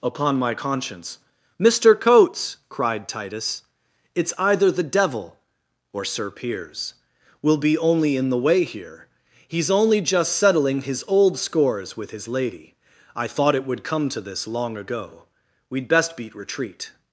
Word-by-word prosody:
"Upon 140 +2 0
my 120 -3 -1
conscience, 130 -8 -6 0.4
Mister 230 +3 +7
Coates," 240 - +5
cried - - -3
Titus, - - -5 0.5
"it's 170 -1 0
either 195 0 +4
the 180 - -2
devil, 160 - -1 0.5
or - - -7
Sir - - -4
Piers. - - -7 0.5
We'll 155 +1 +3
be 150 +2 +2
only 160 -3 +2
in 130 0 -1
the 125 - +1
way 165 +8 +3
here. - - -12 0.4
He's 165 +1 -2
only 210 +2 +4
just 175 -3 +1
settling 145 -9 +3
his 135 -1 -5
old 195 -1 +4
scores 130 - -1
with 105 -2 -9
his 110 +1 -10
lady. 130 -1 -5 0.4
I - - -4
thought 145 0 +2
it 130 0 -3
would 125 -2 -5
come 155 -2 -2
to - - -6
this 100 -1 -7
long 120 0 -5
ago. 105 0 -9 0.4
We'd 130 -1 -6
best 165 0 +3
beat 110 -2 -11
retreat." 100 -1 -9
145 Hz, 155 wpm, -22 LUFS, 125-180 Hz, 0.5 s, Mister